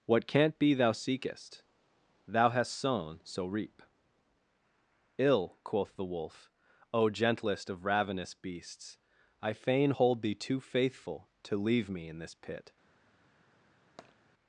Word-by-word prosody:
What 115 0 +4
can't 155 +2 +4
be 145 -1 +6
thou 125 -5 +4
seekest; 130 +3 -5 0.7
Thou 115 +1 +5
hast 120 -1 0
sown 80 - -2
so 95 +1 -6
reap 105 +3 -6 1.4
Ill!" - - +3
Quoth - - -3
the 100 - -6
wolf, 85 -4 -9 0.4
"O 110 -2 +3
gentlest 110 -2 0
of 95 -2 -9
ravenous 100 -3 0
beasts, 90 -1 -12 0.5
I 110 0 -1
fain 130 +6 +2
hold 125 -3 +3
thee 105 -2 -2
too 130 0 -3
faithful 130 +1 -2 0.2
to 105 - -3
leave 110 0 +1
me 85 -4 -8
in 80 0 -13
this 80 - -12
pit." - - -13
110 Hz, 130 wpm, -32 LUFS, 95-125 Hz, 1.4 s, be